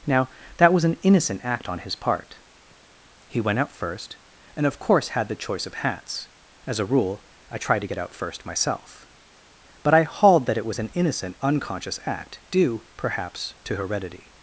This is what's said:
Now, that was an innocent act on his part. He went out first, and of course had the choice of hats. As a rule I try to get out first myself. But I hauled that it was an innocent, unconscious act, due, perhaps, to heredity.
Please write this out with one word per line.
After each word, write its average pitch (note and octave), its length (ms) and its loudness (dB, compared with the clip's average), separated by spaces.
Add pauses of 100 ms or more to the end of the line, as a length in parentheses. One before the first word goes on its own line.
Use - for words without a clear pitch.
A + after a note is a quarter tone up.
Now, C3 240 2 (280)
that F3 160 8
was E3+ 100 4
an E3 180 2
innocent F#3 420 4
act A#2+ 260 -4
on F2+ 100 -4
his - 160 -10
part. - 440 -4 (880)
He A#2+ 140 -4
went G#2+ 180 0
out D3 120 -2
first, - 460 -8 (380)
and D3 100 -2
of C#3 140 -2
course F3 300 2
had A2 200 -2
the A2 60 -4
choice - 300 -6
of F#2 100 -14
hats. - 520 -8 (380)
As A#2 140 -4
a G#2 60 0
rule G#2 380 0 (260)
I A#2 80 -10
try A2 220 0
to G2+ 80 -6
get F#2 140 -6
out F2+ 140 -8
first - 320 -10
myself. - 640 -6 (760)
But D3 100 4
I D#3+ 100 8
hauled E3 440 6
that A2+ 100 0
it A2 80 -4
was A2 140 -4
an A2 140 -4
innocent, C#3 480 -2
unconscious A#2 640 -4
act, - 360 -8 (100)
due, C#3 320 2 (140)
perhaps, - 580 -6 (100)
to A2 100 -4
heredity. F#2+ 680 -6